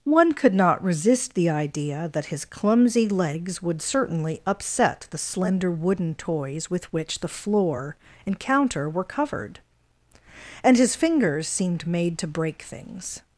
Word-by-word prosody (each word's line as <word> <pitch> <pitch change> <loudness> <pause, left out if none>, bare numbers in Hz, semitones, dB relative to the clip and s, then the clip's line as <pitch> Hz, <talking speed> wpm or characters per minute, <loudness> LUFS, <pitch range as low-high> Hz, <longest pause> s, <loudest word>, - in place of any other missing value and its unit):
One 325 +3 +6
could 260 -8 +3
not 185 -1 +4
resist 235 - +2
the 175 -3 +3
idea 150 +1 -3
that 150 -1 -3
his 160 -3 -6
clumsy 230 +5 +3
legs 180 -2 -2
would 170 -3 -3
certainly 165 - -1
upset 200 +4 0
the 160 - -8
slender 185 +1 -1
wooden 175 0 -1
toys 155 0 -5
with 180 -1 -5
which 160 -1 -3
the 175 - -5
floor 160 -9 -2 0.3
and 195 -1 -3
counter 255 - +1
were 180 +4 -3
covered, 290 +9 -5 1.0
and 255 0 +8
his 250 -1 +5
fingers 235 - +1
seemed 175 -4 -1
made 170 0 -1
to 180 - -3
break 160 0 -5
things. 215 -5 -11
180 Hz, 150 wpm, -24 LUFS, 160-220 Hz, 1.0 s, and